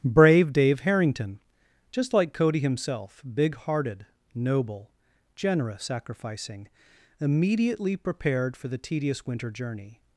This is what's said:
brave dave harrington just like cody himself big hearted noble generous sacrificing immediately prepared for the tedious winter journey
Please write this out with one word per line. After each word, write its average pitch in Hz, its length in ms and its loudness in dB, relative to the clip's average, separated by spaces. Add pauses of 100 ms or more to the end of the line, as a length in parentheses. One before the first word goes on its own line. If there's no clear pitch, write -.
brave 156 480 8
dave 135 280 4
harrington 143 600 0 (500)
just 254 200 -4
like 180 220 2
cody 160 240 2
himself 127 640 -4 (140)
big 151 180 2
hearted 127 540 -6 (260)
noble 120 560 -2 (460)
generous 143 480 -2
sacrificing 110 840 -10 (520)
immediately 196 760 0
prepared 131 640 -4
for - 120 -12
the 123 100 -6
tedious 143 480 -6
winter 120 240 -6
journey 110 500 -12 (160)